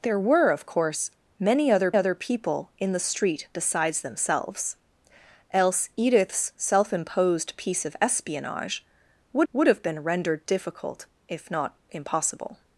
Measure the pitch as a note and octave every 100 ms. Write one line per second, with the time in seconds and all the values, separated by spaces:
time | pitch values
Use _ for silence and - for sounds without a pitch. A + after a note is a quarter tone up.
0 | A#3+ G3+ G3 D#4+ C#4 D3 - F3 D#3+ D3+
1 | - _ _ _ F#3+ C4+ D4 G3 F#3+ G#3
2 | F#3 F3+ - A#3+ - C#3+ - _ F#3+ F3+
3 | - - G3 D#3 - - - E3+ D#3+ D#3
4 | C3+ A2 - D3+ - G3 - - _ _
5 | _ - - - _ F#3+ F#3 F3+ - -
6 | A#3+ A#3+ F#3 - - _ - G3 G#3 F3+
7 | D#3+ - F3+ E3 - - - F3 D3+ -
8 | A#3+ - - D3 - - F#3+ - _ _
9 | _ _ _ B3+ D#4+ B3 D4+ G#3+ E3+ D#3
10 | D3+ F3 E3+ D#3 - F#3+ F3 - - -
11 | - _ _ D#3+ - D#3+ C#3 _ _ D#3+
12 | C#3+ D#3+ - - - - _